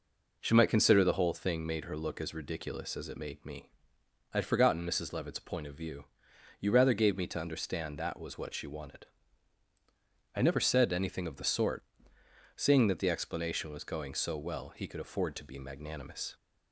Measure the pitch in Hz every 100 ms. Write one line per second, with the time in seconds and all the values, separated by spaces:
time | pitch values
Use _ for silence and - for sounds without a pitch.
0 | _ _ _ _ - 113 107 110 - 101
1 | 90 85 87 85 92 82 80 80 76 78
2 | 78 - 80 80 71 80 - - - -
3 | 78 - 76 69 71 71 - _ _ _
4 | _ _ _ 104 98 110 123 85 87 -
5 | 80 82 76 - - 85 73 71 80 71
6 | - _ _ - - - 101 120 131 104
7 | 107 92 87 - 85 80 - 87 78 73
8 | 85 - 78 - 71 - 73 76 73 -
9 | - _ _ _ _ _ _ _ _ _
10 | _ _ _ - 135 180 - 131 113 87
11 | 92 - 82 73 - - 107 65 _ _
12 | - _ _ - - - - 139 110 87
13 | 90 85 - 85 85 82 78 76 - 82
14 | 71 64 - 78 78 76 65 - 95 80
15 | 76 - 85 71 71 67 67 69 76 76
16 | 67 - - - _ _ _